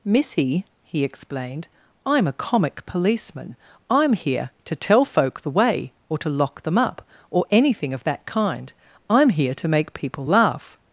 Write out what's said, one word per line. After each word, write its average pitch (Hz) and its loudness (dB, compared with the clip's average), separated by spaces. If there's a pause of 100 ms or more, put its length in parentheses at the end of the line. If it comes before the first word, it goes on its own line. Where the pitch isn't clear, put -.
"Missy," 185 0 (180)
he 151 -2
explained, 135 -8 (380)
"I'm 269 2
a 139 -2
comic - -2
policeman. 175 -4 (340)
I'm 277 4
here 127 -2 (140)
to 160 -6
tell 240 4
folk - 0
the - -6
way 170 0 (160)
or 156 -4
to 160 -4
lock 143 -2
them 165 0
up, - -2 (220)
or 175 0
anything 214 2
of 131 -8
that - -4
kind; 139 -4 (360)
I'm 269 6
here 147 0
to - -6
make 156 0
people 139 -8
laugh." 160 0 (140)